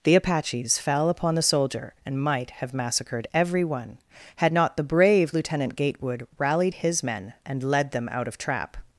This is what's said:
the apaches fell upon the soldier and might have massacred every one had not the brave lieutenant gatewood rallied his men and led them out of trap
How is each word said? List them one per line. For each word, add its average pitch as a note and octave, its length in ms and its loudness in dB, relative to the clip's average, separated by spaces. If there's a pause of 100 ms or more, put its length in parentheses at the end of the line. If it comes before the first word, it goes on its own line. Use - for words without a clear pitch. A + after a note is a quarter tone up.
the D#3 120 6
apaches D#3+ 640 0
fell D3+ 300 0
upon E3+ 260 0
the E3 60 2
soldier C3+ 520 0 (120)
and C3+ 160 -4
might C#3 300 -2
have B2+ 220 -8
massacred A#2+ 600 -4
every F3 300 2
one B2 360 -6 (380)
had D#3+ 160 2
not E3 260 2
the D3+ 60 -2
brave E3+ 500 6
lieutenant D#3 420 -2
gatewood B2+ 520 -4 (100)
rallied E3+ 380 0
his E3+ 300 -2
men A2 300 -6 (120)
and C3+ 180 -4
led C#3 300 0
them A#2+ 180 -4
out A#2+ 160 -4
of - 100 -10
trap - 380 -6 (240)